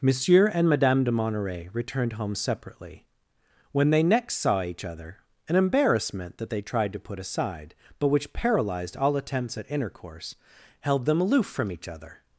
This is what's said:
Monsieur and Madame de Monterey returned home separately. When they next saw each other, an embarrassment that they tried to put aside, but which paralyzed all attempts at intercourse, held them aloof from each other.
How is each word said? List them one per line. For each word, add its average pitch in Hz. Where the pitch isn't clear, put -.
Monsieur 180
and 170
Madame 135
de 123
Monterey 104
returned 117
home 107
separately. -
When 143
they 156
next 202
saw 101
each 87
other, 82
an 165
embarrassment 180
that 113
they 104
tried 104
to 101
put 98
aside, 90
but 143
which 139
paralyzed 101
all 143
attempts 131
at 107
intercourse, 90
held 139
them 156
aloof 208
from 107
each 87
other. 80